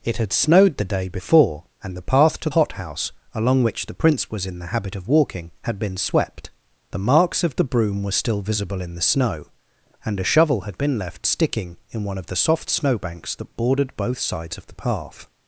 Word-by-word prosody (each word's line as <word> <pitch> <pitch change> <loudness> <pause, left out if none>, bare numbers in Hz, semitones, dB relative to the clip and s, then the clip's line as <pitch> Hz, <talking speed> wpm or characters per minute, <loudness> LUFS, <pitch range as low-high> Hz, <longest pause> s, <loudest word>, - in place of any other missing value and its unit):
It 115 - -2
had 110 -3 -2
snowed 180 +1 +6
the 105 - -2
day 95 -1 -3
before 95 - +3 0.2
and 95 -1 -8
the 90 - -9
path 140 - +4
to 155 - -2
hothouse, 95 - -1 0.2
along 125 +3 +2
which 115 - -1
the - - -10
prince 160 -5 +2
was 105 -4 -4
in 90 -2 -8
the 85 -1 -9
habit 100 +1 -3
of 95 +1 -9
walking, 115 - +1
had 115 -4 -4
been 100 -3 -4
swept: 90 - -1 0.4
the 95 - -5
marks 160 - +4
of 165 -7 0
the - - +3
broom 110 -6 0
were 100 -1 0
still 110 -4 -1
visible 100 -2 -3
in 85 -1 -9
the 85 0 +2
snow 115 - +1 0.6
and 105 -3 -3
a - - -3
shovel 155 -8 +4
had 100 -1 -10
been 140 -4 -1
left 90 -3 -8
sticking 85 -2 0
in 110 -3 -6
one 100 -1 -5
of 90 - -9
the 95 - -6
soft 160 - +2
snowbanks 95 - -1
that - - -13
bordered 135 +3 0
both 125 +1 -3
sides 80 0 -4
of - - -18
the - - -22
path. - - -5
105 Hz, 215 wpm, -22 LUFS, 95-135 Hz, 0.6 s, snowed